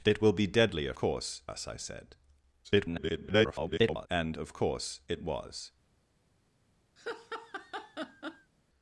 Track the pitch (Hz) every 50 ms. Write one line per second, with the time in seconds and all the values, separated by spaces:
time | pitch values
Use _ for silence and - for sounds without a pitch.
0 | - 107 104 - 107 107 95 - 107 90 - 117 113 104 87 80 71 65 - -
1 | - 95 71 62 - - - - _ - 53 - - - 57 - - - 52 -
2 | - - - _ _ _ _ _ _ _ _ _ _ - - 101 - 87 85 80
3 | - - 82 76 - - 92 107 110 - - - 76 87 85 82 113 - 78 -
4 | - _ 90 85 82 82 76 73 78 - - - 113 82 65 60 - - - -
5 | _ - 87 - 82 82 71 60 - - - - - - _ _ _ _ _ _
6 | _ _ _ _ _ _ _ _ _ _ _ _ _ _ _ _ _ _ _ _
7 | - 466 466 - - _ 466 453 - - - - - - - 427 - - _ -
8 | 302 - - _ - 320 - - _ _ _ _ _ _ _ _